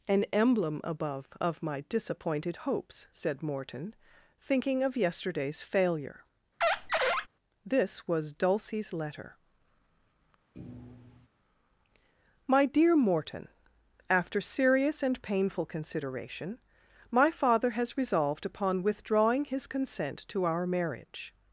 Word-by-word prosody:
An 200 0 +3
emblem 205 - +3
above 150 -4 -5
of 170 -2 -2
my 150 -4 -4
disappointed 170 -6 -3
hopes,' 275 - -5
said 155 -4 -4
Morton, 145 - -7 0.4
thinking 265 -1 0
of 270 -1 -1
yesterday's 170 - -1
failure. 175 -7 -1 1.4
This 235 -7 0
was 160 -3 -1
Dulcie's 200 +5 -1
letter:' 155 -3 -8 3.1
My 270 +1 +6
dear 320 +5 +5
Morton, 185 - +1 0.6
After 185 +2 +2
serious 270 +7 +3
and 255 -2 0
painful 190 -4 -1
consideration 155 - -7 0.5
my 260 +5 +6
father 250 -6 +3
has 240 +1 -2
resolved 165 - 0
upon 190 -1 -2
withdrawing 215 +5 +2
his 270 -1 -4
consent 260 - -4
to 195 -3 -2
our 170 +1 0
marriage. 180 -3 -5
190 Hz, 100 wpm, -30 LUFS, 160-245 Hz, 3.1 s, My